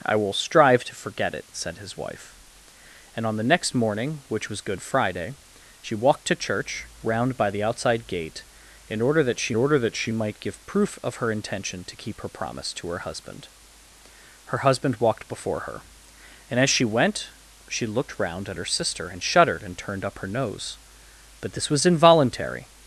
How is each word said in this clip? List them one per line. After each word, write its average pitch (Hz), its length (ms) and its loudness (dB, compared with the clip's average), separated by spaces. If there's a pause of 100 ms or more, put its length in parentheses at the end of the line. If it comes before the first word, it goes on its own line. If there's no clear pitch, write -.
"I 107 100 2
will 101 180 0
strive 131 520 6
to - 100 -14
forget - 400 -4
it," 73 160 -8
said - 260 -8
his 98 180 -12
wife. - 400 -10 (800)
And 113 100 -4
on 110 120 0
the 110 60 -2
next 143 320 2
morning, 120 540 0
which 110 200 -2
was 104 120 -8
Good 98 200 -6
Friday, 101 540 -2 (440)
she - 160 -6
walked 117 300 2
to 175 100 2
church, - 520 -4 (160)
round 117 340 0
by 104 140 2
the 101 120 -2
outside 117 440 0
gate, 82 380 -8 (440)
in 107 120 -2
order 147 220 4
that 120 160 0
she - 160 -2
order 143 240 4
that 113 160 0
she - 140 -4
might 110 300 -2
give - 260 -8
proof - 380 0
of 123 120 -4
her 117 140 -2
intention 101 540 -6
to - 120 -14
keep - 260 -10
her 98 60 -8
promise - 460 -8
to - 140 -10
her 85 120 -4
husband. - 480 -12 (1000)
Her 127 120 -4
husband 131 400 2
walked 113 300 2
before 101 340 -4
her; - 220 -10 (680)
and 123 100 0
as 135 100 4
she - 140 2
went 123 480 0 (380)
she - 160 -4
looked 107 320 -4
round 95 320 -4
at 90 80 -8
her 87 80 -6
sister - 420 -4
and 90 140 -10
shuddered 120 400 4
and 90 160 -10
turned 98 260 -6
up 98 160 -6
her 107 80 -6
nose. 113 520 -6 (600)
But 101 120 -6
this - 180 -6
was 147 160 2
involuntary. 151 840 6 (200)